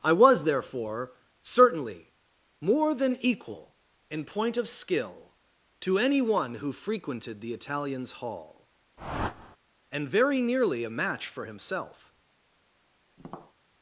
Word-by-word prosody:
I 160 Hz, -, +5 dB
was, 255 Hz, +9 st, +8 dB
therefore, 125 Hz, -5 st, -3 dB, 0.3 s
certainly 250 Hz, 0 st, +4 dB, 0.5 s
more 310 Hz, 0 st, +3 dB
than 260 Hz, -2 st, 0 dB
equal 245 Hz, -4 st, -2 dB, 0.3 s
in 155 Hz, 0 st, -6 dB
point 220 Hz, -, -3 dB
of 240 Hz, -2 st, -1 dB
skill 245 Hz, +10 st, -2 dB, 0.5 s
to 185 Hz, +1 st, +2 dB
any 270 Hz, +4 st, +3 dB
one 195 Hz, -, 0 dB
who 145 Hz, -1 st, -5 dB
frequented 130 Hz, -, -7 dB
the 115 Hz, +1 st, -7 dB
Italian's 135 Hz, -1 st, -5 dB
hall, -, -, -12 dB, 1.2 s
and 145 Hz, 0 st, -5 dB
very 265 Hz, -, +3 dB
nearly 240 Hz, -, +1 dB
a 115 Hz, -, -6 dB
match -, -, -2 dB
for -, -, -9 dB
himself. -, -, -5 dB
175 Hz, 115 wpm, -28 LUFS, -, 1.2 s, was